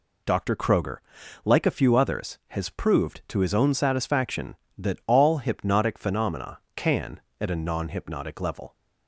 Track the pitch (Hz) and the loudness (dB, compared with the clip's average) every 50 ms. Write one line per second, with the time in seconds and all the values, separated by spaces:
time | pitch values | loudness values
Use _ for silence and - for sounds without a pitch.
0 | _ _ _ _ _ - 92 92 _ - 113 - - - 110 90 78 71 60 - | _ _ _ _ _ 0 0 0 _ -2 -4 -2 2 2 2 2 2 -4 -10 -10
1 | _ _ _ - - - - - _ 104 117 131 - 180 - - 135 127 117 120 | _ _ _ -20 -20 -20 -20 -6 _ 4 4 4 4 0 0 2 4 4 6 4
2 | 135 - 73 50 - - - _ _ _ - 104 92 - _ - - 220 208 131 | 4 2 -2 -6 -6 -10 -14 _ _ _ -6 -6 -6 -6 _ -2 2 2 4 4
3 | 85 76 - - _ - - 101 92 85 98 107 131 147 139 - 151 135 131 131 | 2 0 -4 -12 _ -4 0 0 0 2 2 2 2 2 2 0 0 0 0 -2
4 | - - 147 131 127 - - - 65 - - _ _ _ _ - 90 101 92 - | -2 -2 -2 -2 -2 -4 -6 -8 -8 -8 -12 _ _ _ _ -6 -4 -4 -4 -4
5 | _ - 120 135 143 156 165 147 110 131 107 - - 101 101 104 110 113 - - | _ 2 4 6 6 4 2 0 -2 -4 -4 -2 0 2 2 2 2 0 -4 -2
6 | - 101 95 107 110 101 82 67 - - - - _ _ _ - - 165 143 95 | -4 -2 0 0 -2 -2 -2 -6 -8 -12 -14 -18 _ _ _ -4 0 0 0 0
7 | 64 57 62 - _ _ _ _ 107 87 90 82 80 82 82 82 82 78 82 92 | -2 -6 -12 -14 _ _ _ _ -4 -2 -2 -2 -2 -2 -2 -2 -4 -4 -6 -8
8 | - - 80 69 71 76 - - 90 85 76 - - - _ _ _ _ _ _ | -8 -6 -8 -8 -8 -8 -6 -4 -4 -4 -4 -6 -14 -16 _ _ _ _ _ _
9 | _ | _